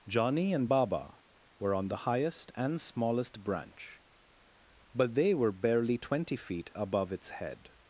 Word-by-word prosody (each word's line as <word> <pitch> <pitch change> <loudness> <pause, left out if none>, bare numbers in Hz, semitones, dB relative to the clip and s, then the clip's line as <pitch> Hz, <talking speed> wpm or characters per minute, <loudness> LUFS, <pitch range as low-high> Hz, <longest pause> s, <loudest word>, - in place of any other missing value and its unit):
Johnny 130 +11 +2
and 130 -8 +1
Baba 135 -2 +2 0.4
were 100 -1 +1
on 95 0 -1
the - - -4
highest 145 +7 0
and 135 +7 -1
smallest 115 -3 0
branch, 95 -7 -6 0.9
but 125 -3 +2
they 195 +8 +6
were 115 - +3
barely 115 +4 +2
twenty 140 +4 -2
feet 90 -8 -7
above 100 -2 -1
its 95 - -7
head. - - -10
120 Hz, 145 wpm, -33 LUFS, 100-135 Hz, 0.9 s, they